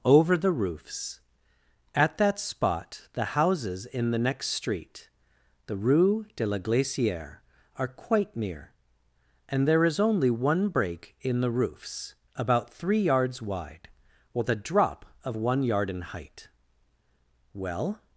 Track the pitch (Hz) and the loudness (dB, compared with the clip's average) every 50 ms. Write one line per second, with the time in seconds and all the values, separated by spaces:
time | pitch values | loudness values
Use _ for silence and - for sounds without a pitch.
0 | _ - 135 151 160 165 185 165 170 190 175 127 101 90 80 73 - - - - | _ 8 8 8 8 6 2 2 2 0 0 0 -2 -2 -2 -6 -12 -14 -12 -12
1 | - - - _ _ _ _ _ _ _ _ _ _ _ _ _ _ _ - 139 | -10 -12 -14 _ _ _ _ _ _ _ _ _ _ _ _ _ _ _ 2 2
2 | 147 160 - - 208 202 196 - - - - _ - 98 85 85 - _ - - | 2 2 2 2 0 0 0 -2 -8 -10 -4 _ 0 0 0 -2 -6 _ -18 -20
3 | - _ _ 127 110 - - 147 156 180 190 160 123 98 90 92 107 127 - 127 | -20 _ _ -6 -6 -2 0 2 2 2 2 0 -2 -6 -6 -6 -10 -8 -4 -2
4 | 120 117 117 113 117 127 135 - - - - - - 131 104 85 - _ _ - | 0 0 0 0 0 0 -2 -4 -6 -6 -6 -4 -4 -4 -4 -4 -6 _ _ -20
5 | - _ _ _ _ _ _ _ _ _ _ _ _ - 104 98 104 123 139 160 | -20 _ _ _ _ _ _ _ _ _ _ _ _ -8 -8 -2 2 4 4 6
6 | 180 196 208 220 214 - _ - 117 104 101 98 90 110 113 127 139 - - - | 6 4 2 0 -4 -12 _ -4 -2 0 0 -2 0 0 2 2 0 0 -2 0
7 | 123 107 90 82 78 71 76 - _ _ _ _ _ _ _ - 131 127 - - | 0 0 0 -2 -8 -12 -16 -20 _ _ _ _ _ _ _ -6 -6 -6 -6 -16
8 | - - 226 214 202 - _ 120 110 95 82 73 69 - _ _ _ _ _ _ | -2 0 0 0 0 -2 _ -6 -4 -4 -6 -8 -14 -20 _ _ _ _ _ _
9 | _ _ _ _ _ _ _ _ _ - 139 135 139 147 160 160 165 165 147 190 | _ _ _ _ _ _ _ _ _ -4 -2 0 2 4 4 4 4 2 2 2
10 | 208 226 220 190 139 127 117 113 123 143 160 180 202 202 165 131 104 90 85 85 | 2 2 2 2 2 2 2 2 0 0 2 2 0 0 0 0 0 0 -2 -8
11 | - - _ _ - 131 123 123 123 123 117 123 120 82 73 - - - - - | -12 -20 _ _ -4 -2 -2 0 0 0 0 0 0 -2 -2 -10 -16 -14 -14 -12
12 | - - - _ _ _ _ - 120 104 123 120 - - - - 170 180 208 220 | -14 -16 -18 _ _ _ _ -6 0 2 2 0 0 -4 -14 -8 -2 0 0 2
13 | 202 165 135 131 127 127 127 - 113 104 98 90 80 73 73 - - - - _ | 2 2 2 2 2 0 -4 -8 -6 -6 -4 -4 -6 -8 -14 -18 -20 -20 -20 _
14 | _ _ _ _ _ _ _ 120 113 123 117 104 101 - 170 202 180 87 73 - | _ _ _ _ _ _ _ -4 -2 -2 -2 -4 -4 -2 2 2 2 2 0 -10
15 | - - - - - 131 113 110 110 120 127 139 135 120 110 101 104 95 92 90 | -18 -20 -20 -12 -10 -8 -4 -2 -2 0 0 2 2 2 2 0 0 -2 -4 -8
16 | 85 - - 90 76 - _ - - - _ _ _ _ _ _ _ _ _ _ | -8 -10 -12 -12 -14 -14 _ -20 -20 -20 _ _ _ _ _ _ _ _ _ _
17 | _ _ _ _ _ _ _ _ _ _ _ 101 95 90 85 87 120 185 208 - | _ _ _ _ _ _ _ _ _ _ _ -8 -6 -6 -4 -2 -4 -4 -4 -8
18 | _ _ _ | _ _ _